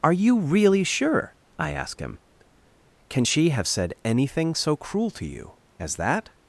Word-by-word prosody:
"Are 160 - +5
you 225 +6 +4
really 195 +3 +4
sure?" 175 - 0 0.2
I - - -2
asked 70 -2 -7
him. - - -11 0.9
"Can 125 -2 0
she 155 +8 +4
have 105 - -2
said 90 0 -1
anything 140 +8 0
so 150 0 +1
cruel 215 +8 -4
to 85 - -11
you 75 - -13 0.2
as - - -5
that?" - - -2
155 Hz, 165 wpm, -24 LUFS, 115-195 Hz, 0.9 s, Are